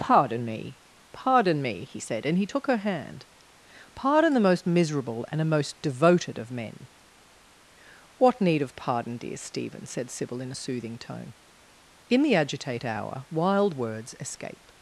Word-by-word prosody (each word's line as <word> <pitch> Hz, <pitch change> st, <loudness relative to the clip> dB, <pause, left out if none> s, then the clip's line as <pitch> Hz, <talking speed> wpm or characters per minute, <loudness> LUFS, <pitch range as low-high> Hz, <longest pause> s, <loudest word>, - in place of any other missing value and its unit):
"Pardon 125 Hz, -, +4 dB
me, 110 Hz, -2 st, -9 dB, 0.3 s
pardon 235 Hz, -, +3 dB
me," 125 Hz, -6 st, -4 dB
he -, -, -14 dB
said, 110 Hz, -, -5 dB
and 150 Hz, +4 st, +1 dB
he 200 Hz, +3 st, +1 dB
took 280 Hz, +8 st, -4 dB
her 255 Hz, -3 st, +4 dB
hand. 210 Hz, -1 st, -5 dB, 0.7 s
"Pardon 305 Hz, +3 st, +4 dB
the 250 Hz, -, +5 dB
most 185 Hz, -2 st, +4 dB
miserable 145 Hz, -10 st, 0 dB
and 155 Hz, +1 st, -2 dB
a -, -, +1 dB
most 150 Hz, -2 st, 0 dB
devoted 165 Hz, +4 st, +3 dB
of 115 Hz, -, -9 dB
men!" 120 Hz, -4 st, -10 dB, 1.3 s
"What 250 Hz, -2 st, +5 dB
need 165 Hz, -6 st, +3 dB
of 130 Hz, -3 st, -5 dB
pardon, 120 Hz, 0 st, -4 dB
dear -, -, -10 dB
Stephen?" -, -, -9 dB
said -, -, -7 dB
Sybil 120 Hz, 0 st, -7 dB
in 130 Hz, 0 st, -9 dB
a -, -, -10 dB
soothing 120 Hz, -4 st, -7 dB
tone. -, -, -13 dB, 0.8 s
"In 250 Hz, +3 st, +6 dB
the 280 Hz, -8 st, +5 dB
agitate 135 Hz, -5 st, -1 dB
hour 120 Hz, +4 st, -6 dB
wild 195 Hz, +3 st, +2 dB
words 115 Hz, -2 st, -7 dB
escape. -, -, -11 dB
150 Hz, 160 wpm, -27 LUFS, 120-195 Hz, 1.3 s, In